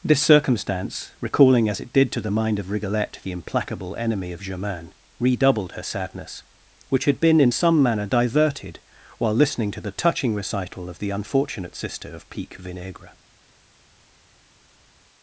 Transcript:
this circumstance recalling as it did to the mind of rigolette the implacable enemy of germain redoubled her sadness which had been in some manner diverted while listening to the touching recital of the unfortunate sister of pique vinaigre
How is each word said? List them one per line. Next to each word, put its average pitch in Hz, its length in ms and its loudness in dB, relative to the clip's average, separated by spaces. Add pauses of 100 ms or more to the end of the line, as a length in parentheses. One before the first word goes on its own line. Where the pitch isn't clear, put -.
this 143 180 4
circumstance 117 880 2 (100)
recalling 120 480 6
as 98 100 -2
it - 140 -10
did 135 200 4
to 123 80 -4
the 107 100 -2
mind 110 260 0
of 95 140 -6
rigolette 104 500 -2
the 95 100 -6
implacable 92 640 -6
enemy 104 360 -2
of 85 100 -10
germain 95 540 -8 (240)
redoubled 120 540 2
her 90 100 -10
sadness - 580 -8 (480)
which 131 160 0
had 143 140 2
been 160 200 4
in 127 120 6
some 165 340 4
manner 110 240 2
diverted 123 760 0 (360)
while 110 160 0
listening 117 380 2
to 101 100 -10
the 98 120 -8
touching 127 420 0
recital 95 560 -6
of 85 80 -14
the 101 120 -4
unfortunate 101 680 -2
sister - 380 -10
of 80 140 -16
pique - 300 -10
vinaigre 90 540 -12 (2000)